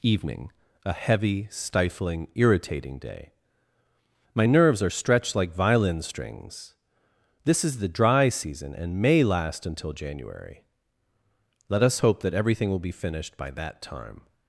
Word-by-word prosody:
Evening, 110 -5 -1 0.3
A - - -3
heavy, 105 -2 0
stifling, 90 -3 -3
irritating 85 - +1
day. - - -14 1.0
My 110 0 +3
nerves 150 -4 +6
are 90 - +1
stretched 120 +2 +1
like 90 -3 0
violin 95 -2 +2
strings. - - -11 0.7
This 165 +3 +3
is 135 -8 -3
the 100 -2 -3
dry 120 +8 +5
season 70 -8 -7
and 85 +5 -6
may 150 +2 +6
last 90 -3 -2
until 80 -2 -7
January. 70 -3 -12 1.0
Let 100 +4 +1
us 125 0 +4
hope 110 -3 +3
that 95 -2 -2
everything 110 0 0
will 95 -1 -2
be 90 0 -7
finished 80 -3 -8
by 70 - -9
that - - -10
time. - - -13
100 Hz, 140 wpm, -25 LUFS, 85-115 Hz, 1.0 s, nerves